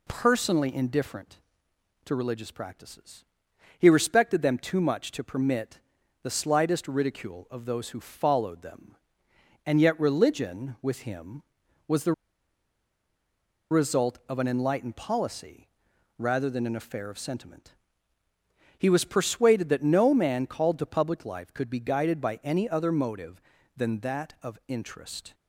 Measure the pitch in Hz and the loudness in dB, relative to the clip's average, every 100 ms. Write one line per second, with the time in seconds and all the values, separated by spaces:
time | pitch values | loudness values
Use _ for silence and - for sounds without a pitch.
0 | - - 240 240 - 165 139 135 127 143 | -14 0 2 2 0 0 0 -2 -2 -2
1 | - 101 - - _ _ _ _ _ _ | -4 -12 -18 -20 _ _ _ _ _ _
2 | - 131 123 113 107 - 95 - 87 - | -6 -4 -2 -4 -8 -12 -14 -14 -20 -20
3 | - - _ _ _ _ - _ 175 156 | -20 -20 _ _ _ _ -20 _ 8 8
4 | - 233 226 175 147 123 - 185 165 107 | 6 4 4 2 0 0 -2 0 0 -2
5 | - - 127 135 135 123 110 - _ _ | -8 -10 -6 -2 0 -2 -6 -18 _ _
6 | _ _ 131 - 151 151 165 170 - 135 | _ _ -8 -6 2 2 2 -2 -2 -2
7 | 135 - 104 90 - 123 117 120 117 117 | -2 -4 -14 -14 -14 -12 -6 -6 -6 -12
8 | - - 151 139 104 85 82 82 - _ | -14 -2 0 0 -2 -10 -16 -18 -20 _
9 | _ _ _ _ _ _ - 151 160 160 | _ _ _ _ _ _ 0 6 6 4
10 | 147 143 262 302 101 90 131 117 135 127 | 0 4 2 2 -6 -6 -12 -6 -4 -4
11 | 123 90 82 135 _ _ _ _ - 151 | -8 -10 -12 -16 _ _ _ _ -2 0
12 | 175 160 _ _ _ _ _ _ _ _ | 0 -2 _ _ _ _ _ _ _ _
13 | _ _ _ _ _ _ _ 160 143 139 | _ _ _ _ _ _ _ 2 2 2
14 | 123 - - 131 127 123 131 139 120 - | 0 -4 -8 -2 0 0 0 -2 -6 -12
15 | - 233 160 - 76 - _ _ _ _ | -6 -4 -4 -8 -18 -20 _ _ _ _
16 | _ - 117 131 139 123 117 113 - 110 | _ -6 -2 0 -2 -2 -2 -4 -6 -10
17 | 101 101 - 123 87 - _ _ _ _ | -10 -10 -10 -10 -12 -20 _ _ _ _
18 | _ _ _ _ _ _ _ _ 190 180 | _ _ _ _ _ _ _ _ 4 4
19 | - 196 - - 233 220 160 139 147 175 | 2 -2 -2 4 6 6 2 2 4 6
20 | 247 277 156 127 131 - 160 165 151 165 | 6 4 2 0 -4 0 0 0 -2 -2
21 | 156 165 113 90 87 - 127 123 117 135 | -2 -4 -8 -12 -12 -8 -6 -4 -2 -2
22 | 160 160 120 110 143 170 220 160 165 160 | 0 -2 -4 -6 -2 -2 0 -2 0 0
23 | 123 104 82 95 _ _ _ - 117 110 | -2 -6 -12 -16 _ _ _ -4 -4 -2
24 | 127 139 156 - 127 107 - 123 104 - | -4 -6 -10 -14 -14 -14 -8 -8 -8 -16
25 | - - - _ | -16 -16 -16 _